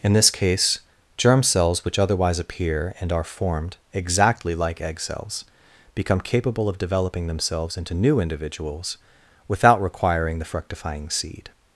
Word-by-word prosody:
In 100 0 +4
this 110 0 +9
case 95 -1 +3 0.4
germ 130 +2 +6
cells 90 -8 +3
which 90 +3 -1
otherwise 95 -3 +2
appear 85 0 -4
and 90 -2 -3
are 85 -1 -1
formed 85 0 -5 0.2
exactly 95 +1 +2
like 85 0 -3
egg 80 -1 -7
cells, - - -6 0.5
become 95 - 0
capable 120 0 -1
of 95 -2 -4
developing 95 -2 -2
themselves 80 +1 -3
into 90 0 -8
new 135 - +3
individuals 80 +1 -6 0.5
without 120 -2 +6
requiring 80 -3 -1
the 80 - -7
fructifying 75 -1 -8
seed. - - -4
90 Hz, 145 wpm, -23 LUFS, 80-100 Hz, 0.5 s, this